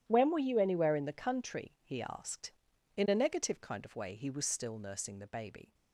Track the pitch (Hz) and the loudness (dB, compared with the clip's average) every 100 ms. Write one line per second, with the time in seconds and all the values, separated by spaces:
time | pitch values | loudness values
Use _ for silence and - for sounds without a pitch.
0 | _ 233 277 330 262 233 190 180 160 151 | _ 6 6 4 2 4 4 4 4 4
1 | 143 - 262 254 - - - _ _ 127 | 0 -4 -2 -2 -4 -8 -8 _ _ -6
2 | - - - - - _ _ _ _ - | -4 -8 -8 -10 -12 _ _ _ _ 0
3 | 202 202 294 349 - 196 - 104 - 120 | 4 6 4 2 -2 -4 -4 -8 -6 -8
4 | 98 104 139 139 143 - 120 110 101 98 | -6 -4 -4 -2 -2 -2 -4 -6 -8 -6
5 | - 98 101 117 107 - - _ _ | -8 -8 -8 -8 -8 -12 -20 _ _